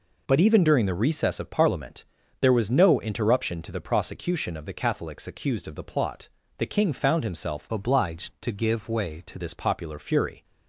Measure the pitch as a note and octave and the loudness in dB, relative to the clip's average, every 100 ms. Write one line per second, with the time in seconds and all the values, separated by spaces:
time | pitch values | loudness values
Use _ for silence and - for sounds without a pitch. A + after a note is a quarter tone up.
0 | _ _ - C#3 G#3 G#3 D#3 C#3+ G2+ F2 | _ _ 0 4 6 6 6 4 2 2
1 | B2+ - G2+ - E2+ - D#3 E2+ C2 - | 0 2 0 -2 -6 2 2 2 -6 -14
2 | - _ _ _ C3 B2 G#2 C3 F#3 C3 | -20 _ _ _ 4 4 4 4 6 4
3 | A2 G#2 G#2+ B2+ - E2+ D#2+ F2 - A2 | 0 0 2 2 0 -6 -6 -10 0 0
4 | - E2+ - F3 - D#2+ D#2 - B2 G#2+ | 0 -4 -4 -2 -4 -6 -8 -4 -4 -2
5 | D#2+ D2+ - - C#3+ A2 - D#2 E2+ - | -8 -8 -10 -6 -4 -4 -6 -10 -6 -4
6 | F#2 A#1+ - _ _ - A#2 - G#3 - | -4 -6 -20 _ _ -8 -2 0 0 2
7 | C3+ D#3+ A#2 F2 E2+ D2+ - A2 A2 C3 | 0 0 -2 -2 -4 -6 -4 -4 0 0
8 | F2+ E2 - _ - G2+ A2 A2+ - A2+ | 0 -4 -10 _ -8 -2 -2 -2 -2 -4
9 | F2+ D#2 - F2+ E2+ - A2 F#2+ E2 D2+ | -2 -6 -12 -8 -6 -2 -2 -2 -6 -10
10 | - D3+ E2+ - _ _ | -2 0 0 -6 _ _